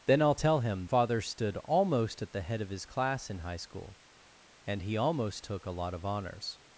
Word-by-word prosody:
"Then 135 +3 +7
I'll 145 -1 +7
tell 155 0 +4
him 100 -6 -2
father 120 0 +4
stood 105 0 -2
almost 145 - +2
at 110 - -7
the 100 - -3
head 115 +4 -4
of 105 -3 -5
his 95 -2 -7
class 130 -2 -1
in 95 -3 -7
high 90 +1 -7
school, - - -11 0.7
and 100 -1 -3
he 105 +4 -2
almost 115 - 0
took 100 -4 -7
a - - -4
lot 90 0 -4
of 90 - -9
honors." 100 -2 -5
110 Hz, 210 wpm, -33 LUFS, 95-130 Hz, 0.7 s, Then